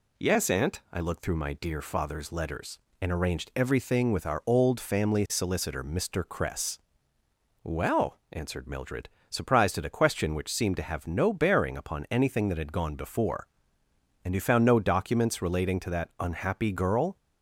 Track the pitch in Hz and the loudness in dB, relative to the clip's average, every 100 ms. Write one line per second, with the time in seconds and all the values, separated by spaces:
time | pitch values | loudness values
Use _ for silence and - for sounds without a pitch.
0 | _ _ 139 214 - 92 147 - _ 87 | _ _ 0 2 2 2 2 -2 _ -6
1 | 85 85 - 82 71 71 87 76 - 85 | -4 -4 -2 -2 -2 -4 -4 -4 -4 -4
2 | 73 78 71 85 80 - - - _ _ | -4 -6 -8 -6 -6 -6 -12 -18 _ _
3 | 90 87 90 82 - - 127 131 - 123 | -2 0 2 0 -4 -2 0 0 2 2
4 | 123 95 - 78 - 123 127 123 - 101 | 2 0 -2 -4 2 4 4 0 -2 0
5 | 107 104 101 - 90 92 - 67 67 87 | 2 2 0 -2 -2 -2 -2 -6 -4 -4
6 | - 98 82 - 73 - - - _ _ | -2 -4 -6 -4 -4 -2 -6 -8 _ _
7 | _ _ _ _ _ _ - 80 107 311 | _ _ _ _ _ _ -6 0 2 2
8 | - - _ - 71 69 64 69 65 62 | 0 -6 _ -10 -8 -10 -8 -10 -8 -10
9 | - _ _ - - 127 101 - 73 - | -12 _ _ -10 4 6 6 2 -6 2
10 | 156 - 80 78 - - 107 87 80 78 | 2 4 -2 -2 -4 0 0 0 -4 -6
11 | - 90 190 202 170 175 69 65 - 76 | -4 0 0 2 2 4 2 -4 -6 -8
12 | - 120 135 117 104 80 76 87 80 71 | -2 0 2 2 0 0 -2 -2 -2 -4
13 | 73 - 104 - - _ _ _ _ _ | -6 -2 0 -2 -8 _ _ _ _ _
14 | _ _ 92 92 - 120 117 117 95 90 | _ _ -4 -2 4 6 8 6 4 0
15 | - 117 113 - 90 90 92 92 - 85 | 2 0 2 0 0 0 0 0 -2 -4
16 | 82 _ 87 82 95 95 113 90 92 110 | -6 _ -4 -2 -4 -2 -2 0 0 2
17 | 175 - _ _ | 0 -4 _ _